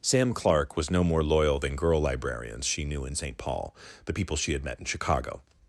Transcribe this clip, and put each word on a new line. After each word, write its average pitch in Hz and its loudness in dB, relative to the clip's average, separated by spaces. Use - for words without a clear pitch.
Sam 127 4
Clark 78 2
was 78 0
no 90 4
more 82 4
loyal 76 4
than 71 -2
girl 78 2
librarians 62 -4
she - -2
knew 71 -4
in 67 -8
Saint 69 -6
Paul, - -6
the - -4
people 87 -2
she 73 -2
had 67 -4
met 62 -6
in - -12
Chicago. - -2